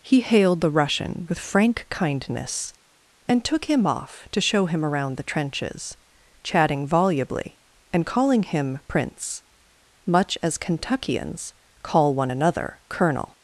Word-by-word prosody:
He 260 Hz, -1 st, +5 dB
hailed 195 Hz, -7 st, +4 dB
the 170 Hz, -, +3 dB
Russian 160 Hz, +5 st, 0 dB
with 175 Hz, -, -3 dB
frank 225 Hz, +4 st, +2 dB
kindness 145 Hz, -8 st, -3 dB, 0.5 s
and 245 Hz, -1 st, +3 dB
took 315 Hz, +1 st, -1 dB
him 280 Hz, -9 st, +3 dB
off -, -, -4 dB
to 205 Hz, -, 0 dB
show 195 Hz, 0 st, +3 dB
him 165 Hz, -2 st, -2 dB
around 140 Hz, -3 st, -2 dB
the 145 Hz, -, -7 dB
trenches, 145 Hz, -4 st, -5 dB, 0.4 s
chatting 145 Hz, -3 st, +2 dB
volubly, 165 Hz, -5 st, 0 dB, 0.3 s
and 175 Hz, -2 st, +1 dB
calling 250 Hz, -1 st, +3 dB
him 140 Hz, -6 st, -3 dB
"Prince," -, -, -3 dB, 0.6 s
much 185 Hz, 0 st, +3 dB
as 165 Hz, -2 st, 0 dB
Kentuckians 200 Hz, +10 st, -4 dB, 0.3 s
call 150 Hz, -6 st, +3 dB
one 135 Hz, -1 st, 0 dB
another 155 Hz, +7 st, -1 dB
"Colonel." -, -, 0 dB
170 Hz, 135 wpm, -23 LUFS, 145-200 Hz, 0.6 s, He